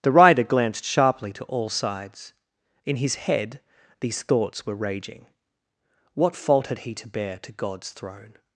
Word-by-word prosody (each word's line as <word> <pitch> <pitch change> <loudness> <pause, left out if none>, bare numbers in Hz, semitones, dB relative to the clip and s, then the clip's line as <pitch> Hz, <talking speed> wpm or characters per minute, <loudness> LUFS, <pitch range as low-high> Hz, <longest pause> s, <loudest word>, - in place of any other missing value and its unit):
The 135 - +4
rider 170 -5 +10
glanced 115 -2 0
sharply 130 -7 +2
to - - -11
all 120 -4 -4
sides; 100 -2 -5 0.5
in 145 - -1
his 135 0 -1
head - - -3 0.4
these - - -4
thoughts - - -1
were 105 - -5
raging: 100 -2 -7 0.9
what 175 +3 +1
fault 135 -4 +2
had 125 - -6
he 115 -2 -10
to 115 - -11
bear 100 -3 -6
to - - -15
God's 95 -3 -8
throne? 100 +3 -15
115 Hz, 160 wpm, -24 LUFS, 100-135 Hz, 0.9 s, rider